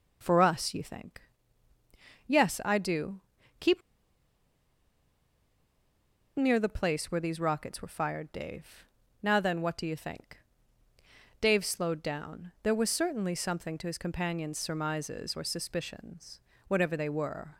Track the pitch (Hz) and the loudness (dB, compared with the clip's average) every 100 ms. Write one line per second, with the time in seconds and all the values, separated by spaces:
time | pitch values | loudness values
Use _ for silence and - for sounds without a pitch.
0 | _ _ - 175 180 - - - - - | _ _ 4 6 6 4 -4 -6 -8 -12
1 | - - - _ _ _ _ _ _ _ | -14 -20 -20 _ _ _ _ _ _ _
2 | - - - 294 214 - - 208 185 160 | -20 -20 4 6 6 2 0 2 2 0
3 | 170 196 _ _ _ _ - 359 _ _ | -2 -8 _ _ _ _ 2 2 _ _
4 | _ _ _ _ _ _ _ _ _ _ | _ _ _ _ _ _ _ _ _ _
5 | _ _ _ _ _ _ _ _ _ _ | _ _ _ _ _ _ _ _ _ _
6 | _ _ _ - 262 233 208 - 180 156 | _ _ _ 2 4 4 2 2 0 0
7 | - 170 165 165 165 151 - - - - | 0 -2 0 0 0 0 -4 -12 -12 -4
8 | 151 156 156 - 76 - - - - _ | -2 -2 -8 -8 -8 -10 -14 -20 -20 _
9 | _ _ 208 208 185 170 170 - 160 160 | _ _ 2 4 2 0 -2 -2 -6 -6
10 | 160 - _ - _ _ _ _ _ _ | -8 -10 _ -20 _ _ _ _ _ _
11 | _ - - _ 220 208 180 - 170 160 | _ -20 -20 _ 4 4 2 -2 -2 0
12 | 160 147 - - 175 _ 214 220 226 - | -2 -4 -8 -12 -14 _ 0 2 2 2
13 | 339 262 185 175 - 175 165 160 170 165 | 0 0 -2 -2 -2 -4 -4 -6 -6 -4
14 | 175 165 175 170 156 156 - 156 156 156 | -4 -2 -2 -2 -4 -6 -4 -2 -2 -2
15 | 147 - - - - 170 - 170 - - | -4 -8 -6 -6 -4 -6 -4 -4 -6 -12
16 | - 175 - - _ _ - 196 170 156 | -16 -16 -18 -20 _ _ 0 2 2 2
17 | 151 151 143 - 151 | -2 0 -2 -4 -10